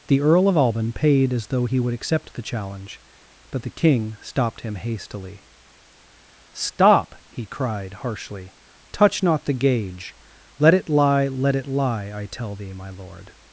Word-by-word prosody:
The 140 -1 +3
Earl 170 +6 +5
of 195 -4 +3
Alban 115 -4 +1
paid 135 -3 +3
as 115 -3 -4
though 125 -2 -1
he 125 +2 0
would 120 -1 -1
accept 155 +6 -3
the - - -8
challenge, 100 -4 -9 0.5
but - - -5
the - - -6
King 115 -9 +1
stopped 115 -4 -3
him 110 -3 -7
hastily. 100 -2 -9 1.1
"Stop!" - - +3
he 120 - -9
cried, 105 -5 -6
harshly. 100 -5 -9 0.4
"Touch 205 -1 +3
not 160 -4 +2
the 140 - 0
gage! 115 -9 -2 0.4
Let 155 +4 +7
it 185 -3 +1
lie 140 -2 +4
let 135 +1 0
it 135 -1 -4
lie, 125 -7 -2
I 105 0 -8
tell 105 +1 -8
thee, 100 -1 -11
my 95 0 -12
Lord! 95 -1 -16
120 Hz, 165 wpm, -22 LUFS, 105-140 Hz, 1.1 s, Let